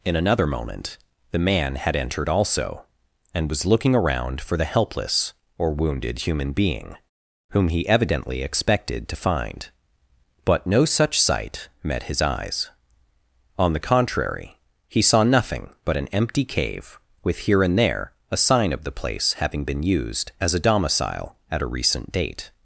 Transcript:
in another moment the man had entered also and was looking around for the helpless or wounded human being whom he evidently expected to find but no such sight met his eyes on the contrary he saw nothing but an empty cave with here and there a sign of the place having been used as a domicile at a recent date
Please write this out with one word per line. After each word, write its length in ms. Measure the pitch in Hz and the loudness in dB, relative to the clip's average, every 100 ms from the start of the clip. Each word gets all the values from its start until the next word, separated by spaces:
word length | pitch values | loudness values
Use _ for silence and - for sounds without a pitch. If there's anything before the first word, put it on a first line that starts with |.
in 120 | 92 | 0
another 320 | 82 90 113 78 | 0 2 2 0
moment 500 | 62 58 50 - - _ _ _ | -2 -6 -10 -12 -16 _ _ _
the 80 | 85 | 0
man 360 | 90 95 69 | 2 2 0
had 200 | 67 82 | -2 -2
entered 320 | 73 64 - 73 | -2 -4 -4 0
also 560 | 87 107 - 52 50 - _ _ _ _ | 0 2 -2 -4 -8 -16 _ _ _ _
and 160 | 85 78 | -4 -2
was 180 | 76 87 | -2 2
looking 280 | 113 131 | 2 4
around 460 | 127 82 64 62 67 | 2 2 0 -4 -6
for 160 | - 82 | -4 -2
the 80 | |
helpless 680 | 80 117 107 - - - - _ _ - | 0 0 0 -4 -2 -2 -4 _ _ -4
or 140 | 82 | -2
wounded 480 | 73 80 67 60 62 | 0 0 -2 -4 -4
human 340 | - 76 69 | -2 -2 -2
being 420 | 71 101 57 50 - _ _ _ _ _ | 0 0 0 -10 -18 _ _ _ _ _
whom 160 | 104 87 | 2 4
he 200 | 85 87 | 2 4
evidently 540 | 117 98 73 - 64 | 2 4 0 -2 -6
expected 680 | 67 - - 104 - 58 - | -4 -2 0 0 0 -6 -6
to 80 | |
find 540 | - - 78 57 50 - _ _ _ _ _ _ _ | -4 0 0 -4 -10 -16 _ _ _ _ _ _ _
but 220 | - 85 | 2 2
no 200 | - 107 | 4 4
such 360 | 151 - 151 - | 4 2 2 2
sight 480 | - 60 53 - - _ | 0 0 -4 -12 -16 _
met 200 | 78 64 | -4 -4
his 180 | - - | -4 0
eyes 500 | 73 55 - - - _ _ _ _ _ _ _ _ - | 0 -2 -6 -8 -8 _ _ _ _ _ _ _ _ 0
on 140 | 90 | 2
the 60 | 78 | 2
contrary 800 | - 127 123 - 50 50 - _ _ _ _ | 2 2 2 -2 -4 -6 -12 _ _ _ _
he 160 | 117 | 2
saw 200 | - 113 | 4 6
nothing 460 | 113 127 - - 50 _ | 6 4 2 -6 -8 _
but 120 | - 71 | -2 -2
an 100 | 69 | -2
empty 380 | 98 117 - | -2 0 0
cave 540 | 131 - 60 50 - - _ _ | 0 -2 -2 -6 -14 -20 _ _
with 160 | 92 - | -2 -2
here 220 | - 98 | 4 4
and 160 | 92 95 | 6 4
there 340 | 107 50 50 _ _ | 2 0 -8 _ _
a 60 | - | -2
sign 360 | - 127 98 | 2 2 2
of 120 | 67 | -2
the 60 | 78 | -6
place 440 | - 62 52 - | -6 -6 -2 -4
having 280 | - 78 73 | -2 -2 -2
been 200 | 67 69 | -4 -2
used 480 | 85 87 57 - - _ | 2 2 0 -6 -8 _
as 120 | 85 | -2
a 60 | 85 | 2
domicile 760 | 87 107 80 - 50 50 50 _ _ | 2 2 2 0 -2 -6 -10 _ _
at 100 | 78 | -4
a 60 | 65 | -4
recent 440 | 62 60 65 - | -2 -2 -2 -4
date 400 | 90 62 - - _ | -4 -4 -6 -16 _